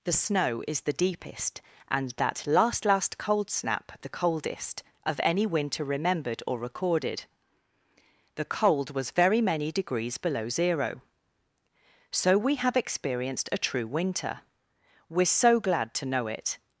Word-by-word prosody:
The 175 - -2
snow 175 - +3
is 155 -1 -1
the 145 - -3
deepest, 180 -1 -2 0.3
and 135 -1 -1
that - - -1
last 225 +10 +4
last 195 -2 +3
cold 210 -1 0
snap - - -2
the - - -10
coldest, 165 -3 -2 0.2
of - - -2
any 195 +6 +3
winter 155 -6 -1
remembered 140 -3 -1
or 125 - -1
recorded. 155 +6 -2 1.1
The - - -4
cold 140 -1 +1
was 135 -2 -2
very 185 +6 +5
many 160 -8 0
degrees 130 - -3
below 140 -10 -3
zero. 165 +1 0 1.1
So 185 +1 +4
we 260 +8 +2
have 250 -1 0
experienced 130 - -1
a - - -1
true 125 -3 -1
winter. 170 +10 -3 0.7
We're 180 +3 +2
so 235 +5 +7
glad 175 - -1
to 140 - -2
know 130 -2 0
it. 110 0 -3
165 Hz, 145 wpm, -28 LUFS, 135-190 Hz, 1.1 s, so